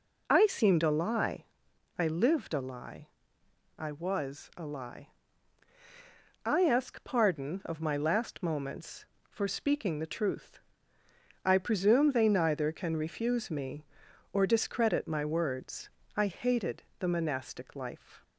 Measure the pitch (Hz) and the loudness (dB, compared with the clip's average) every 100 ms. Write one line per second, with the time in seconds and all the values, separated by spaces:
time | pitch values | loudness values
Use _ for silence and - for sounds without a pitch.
0 | _ _ _ 294 415 - 208 170 156 151 | _ _ _ 4 6 4 4 4 4 2
1 | 180 233 113 - - _ _ _ _ - | 0 0 -2 -4 -14 _ _ _ _ -4
2 | 165 165 240 320 - 143 131 123 123 - | -2 2 2 2 0 -4 -4 -10 -12 -14
3 | - _ _ _ _ _ _ - 156 147 | -18 _ _ _ _ _ _ -10 -8 -6
4 | 175 190 139 143 - - 151 143 123 - | -4 -2 -4 -8 -16 -10 -8 -8 -10 -14
5 | 143 _ _ _ _ _ _ _ - - | -18 _ _ _ _ _ _ _ -20 -20
6 | - - _ _ 220 311 349 247 - - | -20 -20 _ _ -2 2 4 2 -2 -18
7 | - 247 214 151 139 190 - 151 160 143 | -4 2 2 2 -6 -6 -6 -4 -2 0
8 | 151 196 240 - 175 151 139 - - - | 0 0 -2 -6 -4 -2 -4 -8 -12 -18
9 | - _ _ - 196 - - 285 180 151 | -20 _ _ -6 -6 -2 -2 0 -2 -4
10 | 160 - 208 - - - _ _ _ _ | -6 -2 -2 -2 -10 -20 _ _ _ _
11 | _ _ _ _ - 190 190 202 196 254 | _ _ _ _ 2 2 4 2 6 6
12 | 302 240 220 202 165 151 151 160 170 160 | 6 4 4 4 2 2 0 -2 -2 -2
13 | 156 - 233 247 - 147 135 147 - - | -2 -2 -2 -2 -2 -4 -4 -8 -14 -20
14 | - - _ 202 190 226 - - 226 175 | -20 -20 _ 0 2 2 0 0 0 0
15 | - 156 151 165 156 131 - - - _ | -2 -4 -2 0 -2 -4 -8 -14 -16 _
16 | _ - 208 - 247 247 165 117 _ _ | _ -2 -2 0 0 0 0 -6 _ _
17 | 180 175 160 131 - - - 139 127 135 | -2 0 0 -2 -6 -14 -12 -8 -8 -10
18 | - - _ | -18 -20 _